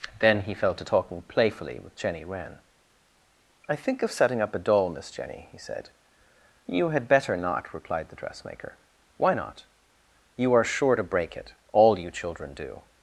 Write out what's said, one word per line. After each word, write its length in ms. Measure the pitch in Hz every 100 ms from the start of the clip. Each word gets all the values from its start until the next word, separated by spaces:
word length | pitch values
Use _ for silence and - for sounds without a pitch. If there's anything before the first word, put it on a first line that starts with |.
| - -
Then 240 | 110 107
he 140 | 101
fell 180 | 98 98
to 100 | 87
talking 420 | - 101 - 87
playfully 540 | - - 110 - 73 62
with 160 | - -
Jenny 260 | 104 82
Wren. 360 | 80 95 80 69 _ _ _ _ _ _ _ _ _ _ -
'I 80 |
think 260 | 147 - 262
of 120 | 220
setting 280 | - 123 123
up 140 | 104
a 40 | 101
doll, 300 | 90 104 92
Miss 220 | 71 -
Jenny,' 380 | - - - -
he 60 | -
said. 320 | - - - _ _ _ _ _ _ _ -
'You 240 | 175 170
had 180 | 151 117
better 260 | 135 -
not,' 380 | 92 90 73 -
replied 340 | 80 - 80 78
the 80 |
dressmaker. 600 | - - - - - - - _ _ _ _
'Why 160 | 156
not?' 320 | 110 71 - - _ _ _ _ _ _ -
'You 160 | 127
are 100 | 120
sure 320 | 110 - 139
to 80 | 117
break 320 | 90 92 82
it. 180 | - - - _
All 260 | 104 110 95
you 120 | 87
children 420 | - 90 82 73
do. 300 | 71 69 52 _ _